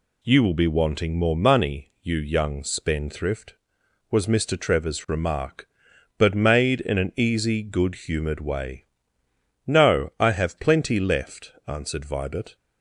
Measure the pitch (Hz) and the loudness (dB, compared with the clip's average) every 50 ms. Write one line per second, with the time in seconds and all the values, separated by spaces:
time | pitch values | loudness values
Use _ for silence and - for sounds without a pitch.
0 | _ _ _ _ _ 110 127 143 120 95 82 78 85 82 76 80 80 78 76 - | _ _ _ _ _ 2 4 4 4 4 2 2 0 2 2 2 0 0 0 -4
1 | 85 80 82 85 85 82 80 82 95 131 139 123 87 71 71 69 69 _ _ _ | -4 -4 -2 0 0 0 0 2 4 4 4 4 2 -2 -4 -8 -14 _ _ _
2 | _ 85 82 80 76 73 78 80 76 73 71 71 71 - - - _ - 78 73 | _ -4 -4 -2 -2 -2 0 0 0 -2 -4 -8 -8 -8 -10 -6 _ -2 -2 -2
3 | 76 73 - - - 87 110 - - - _ _ _ _ _ _ _ _ _ _ | -4 -8 -8 -4 -4 -4 -4 -4 -10 -20 _ _ _ _ _ _ _ _ _ _
4 | _ _ - 110 92 110 113 110 - - 95 87 - - 90 80 80 82 73 - | _ _ 0 0 2 2 0 0 0 -4 -6 -6 0 0 0 0 0 -4 -8 -8
5 | - - 80 78 82 82 78 69 67 65 _ - - _ _ _ _ _ _ _ | -6 -4 -4 -2 -2 -2 -2 -4 -6 -8 _ -20 -20 _ _ _ _ _ _ _
6 | _ _ _ _ 107 104 98 104 107 110 113 120 127 131 131 - - - 104 95 | _ _ _ _ 2 4 4 2 2 4 4 4 4 2 0 -2 -2 -2 0 0
7 | 95 90 _ - 120 117 117 110 107 117 110 110 107 107 101 90 90 90 90 - | 0 -2 _ 0 0 0 0 0 -2 -2 -2 -2 -4 -4 0 0 0 0 -2 -8
8 | - - 80 78 78 78 76 73 73 73 69 69 67 65 65 67 _ _ _ _ | -8 -4 -4 -2 -2 -4 -4 -4 -4 -6 -6 -6 -6 -8 -12 -16 _ _ _ _
9 | _ _ _ _ _ _ _ _ _ _ _ _ _ 131 143 160 151 123 87 69 | _ _ _ _ _ _ _ _ _ _ _ _ _ 2 4 6 6 6 6 4
10 | 71 78 _ _ 113 113 104 87 95 87 - _ - 147 156 160 - - 120 101 | 0 -4 _ _ 0 2 2 2 -2 -2 -2 _ 2 2 2 2 2 0 0 0
11 | 95 95 82 67 67 - - - - - _ - _ - 73 76 76 - - 73 | 2 2 0 0 -2 -8 -16 -20 -20 -20 _ -18 _ -8 -8 -8 -8 -8 -8 -8
12 | 71 71 71 69 69 69 - 90 107 - - _ _ _ _ _ | -6 -6 -6 -6 -6 -6 -8 -8 -10 -10 -18 _ _ _ _ _